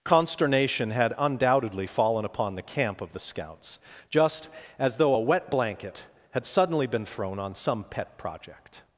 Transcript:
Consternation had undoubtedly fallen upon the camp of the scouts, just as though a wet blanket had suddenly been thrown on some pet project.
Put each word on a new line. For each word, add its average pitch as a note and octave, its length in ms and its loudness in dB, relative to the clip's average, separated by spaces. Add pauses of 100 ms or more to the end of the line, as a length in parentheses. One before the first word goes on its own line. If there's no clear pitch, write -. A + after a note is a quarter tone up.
Consternation C#3 840 2
had A#2 280 2
undoubtedly B2+ 680 2
fallen A2 400 2
upon G2+ 300 -2
the F#2 80 -8
camp A2+ 380 -2
of F#2 120 -10
the F#2 60 -10
scouts, - 600 -12 (300)
just D#3 400 2 (300)
as B2+ 180 0
though C#3+ 180 4
a A#2+ 60 4
wet D3 320 0
blanket A2 560 -4 (240)
had B2 140 -4
suddenly E3 420 2
been A2+ 180 -2
thrown G2 340 -6
on G2 140 -6
some A2 300 -4
pet - 340 -10
project. - 680 -14 (160)